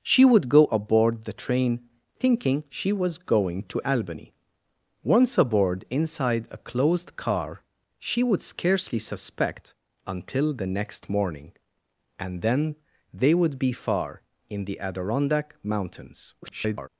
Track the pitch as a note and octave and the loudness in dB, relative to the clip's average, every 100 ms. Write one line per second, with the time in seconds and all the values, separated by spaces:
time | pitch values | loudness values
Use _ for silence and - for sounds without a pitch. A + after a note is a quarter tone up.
0 | - - C4 A#3 C3 D3 D3+ A2 G#2+ A2 | 2 6 8 8 6 6 6 2 2 4
1 | A2+ A#2 A2 - - B2+ B2+ A#2+ - _ | 4 0 -10 -8 -2 0 0 -2 -8 _
2 | _ _ C4 A#3+ C#3 C#3 - - F#3+ G3+ | _ _ 0 2 0 -2 -4 -6 -4 -2
3 | F3+ E3 - A2 F#2 F2+ - A#2+ C3 C3+ | -2 -4 2 2 2 -4 -6 -6 -2 -2
4 | F2+ D#2+ - _ _ _ _ _ _ _ | -2 -10 -14 _ _ _ _ _ _ _
5 | - G3+ B3 - C3 G#2+ F#2 F#2 - C3 | 2 4 4 4 4 4 2 0 -4 -4
6 | D#3+ - C3 A#2 A2+ - - A#2+ D3 F3 | -2 -2 0 -2 -4 -14 -8 0 0 0
7 | - - - F#2+ D2+ E2+ _ _ _ _ | -4 -8 -2 -2 -4 -10 _ _ _ _
8 | - - B3 G#3 - - F3 F#3 - A2+ | -6 -2 0 0 -2 -2 0 0 0 -2
9 | - G2 - - A#2 - - _ _ _ | -2 -2 -6 -2 -4 -4 -20 _ _ _
10 | - F#2 - C3 D3+ B2+ F#2+ G2 G#2 - | -8 -8 -4 -2 -2 -2 -4 -2 -4 -8
11 | - G#2 F#2+ D2 D#2 _ _ _ _ _ | -4 -2 -2 -6 -14 _ _ _ _ _
12 | _ - F#2 F2+ G#2+ C3 D#3 D3 _ _ | _ -10 -8 -2 0 0 -2 -6 _ _
13 | _ F#2+ C3 F3 E3 C3+ C3 A#2+ - G2 | _ 0 2 2 0 0 -2 -2 -2 -2
14 | D2+ D#2 _ _ _ G2+ F#2+ - F#2+ F#2 | -4 -10 _ _ _ -8 -6 -6 -6 -6
15 | F#2 B2+ C#3+ D3+ - _ G#2 G#2 F2+ - | -4 -2 0 -2 -4 _ -4 -4 -4 -10
16 | B1+ - - _ - - G#2+ G#2 C2+ | -16 -14 -14 _ -18 -6 -4 -4 -8